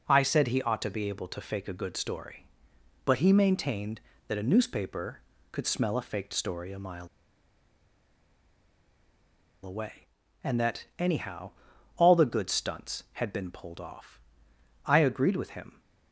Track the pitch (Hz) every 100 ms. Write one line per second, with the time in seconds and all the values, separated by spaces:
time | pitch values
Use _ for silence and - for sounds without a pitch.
0 | - 139 135 156 127 131 117 110 107 104
1 | 101 98 90 - - 104 98 92 95 -
2 | - 85 - - - _ _ _ _ _
3 | - 127 180 202 196 185 143 101 104 113
4 | _ _ _ 104 110 214 - 110 95 90
5 | 92 135 _ _ _ - 123 - 110 113
6 | - 104 95 - 104 87 90 98 98 87
7 | 90 _ _ _ _ _ _ _ _ _
8 | _ _ _ _ _ _ _ _ _ _
9 | _ _ _ _ _ _ 95 98 107 -
10 | _ _ _ _ 151 120 117 - - -
11 | 180 147 - 85 92 _ - - _ -
12 | 175 170 135 117 95 - - 82 - -
13 | - - 113 101 92 - 87 85 82 -
14 | - - _ _ _ _ _ _ - 147
15 | 143 117 147 190 - - - - _ _
16 | _